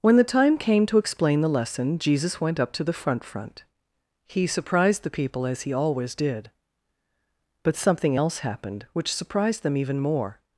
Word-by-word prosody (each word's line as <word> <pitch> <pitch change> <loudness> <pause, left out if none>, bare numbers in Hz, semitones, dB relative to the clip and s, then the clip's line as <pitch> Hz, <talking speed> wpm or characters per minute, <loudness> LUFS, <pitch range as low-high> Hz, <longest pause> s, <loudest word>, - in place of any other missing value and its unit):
When 225 +2 +7
the 245 - +9
time 265 +5 +4
came 215 -5 +3
to 220 0 +3
explain 160 -8 +2
the 155 -2 +1
lesson, 130 +6 -2
Jesus 160 +4 0
went 160 -1 -1
up 125 -1 0
to 125 - -3
the 170 +1 -3
front 125 -5 -2
front. - - -13 0.6
He 185 -1 -1
surprised 190 +4 +2
the 160 - -5
people 130 -3 -4
as 130 0 -4
he 140 - -5
always 130 -3 -2
did; 125 -8 -3 1.1
but 160 - +1
something 160 -8 +2
else 155 +5 0
happened 105 -6 -8
which 165 -1 -2
surprised 215 -1 -2
them 145 -2 0
even 140 0 -2
more. 140 -8 -2
155 Hz, 180 wpm, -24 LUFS, 135-185 Hz, 1.1 s, the